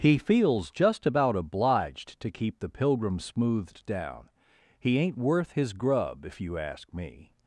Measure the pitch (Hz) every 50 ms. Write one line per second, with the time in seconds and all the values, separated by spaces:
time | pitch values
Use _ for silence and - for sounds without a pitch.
0 | - 151 151 139 - - 208 240 220 160 123 104 82 - _ - 170 214 220 -
1 | - 151 123 143 139 127 107 95 85 78 - 98 117 127 131 110 87 73 69 -
2 | - - - _ - 113 - - 110 110 - _ - - - - 127 143 139 120
3 | 110 101 92 87 - - - 117 120 120 117 110 92 - - - _ - 104 92
4 | 82 71 62 58 - _ _ _ _ _ _ _ _ _ _ _ - 123 123 135
5 | 165 185 135 123 120 135 160 180 170 - - 147 143 117 98 92 120 131 139 123
6 | 95 67 64 67 71 78 - - 92 82 87 82 76 73 67 - - _ - 90
7 | 87 69 57 - 80 _ _ _ _